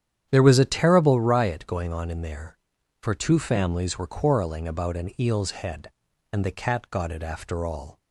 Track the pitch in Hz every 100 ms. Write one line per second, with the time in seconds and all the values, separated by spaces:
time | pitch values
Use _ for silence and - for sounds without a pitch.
0 | _ _ _ 135 135 127 131 - 165 180
1 | 151 127 117 120 107 78 - 87 85 82
2 | 85 82 80 76 80 _ _ _ _ _
3 | - 101 - 160 - 110 92 87 90 -
4 | - - 151 131 82 80 82 80 87 87
5 | 87 - 120 107 95 - 95 - - _
6 | _ _ _ 107 95 - - 123 - 98
7 | 82 80 78 85 - 85 85 78 73 _
8 | _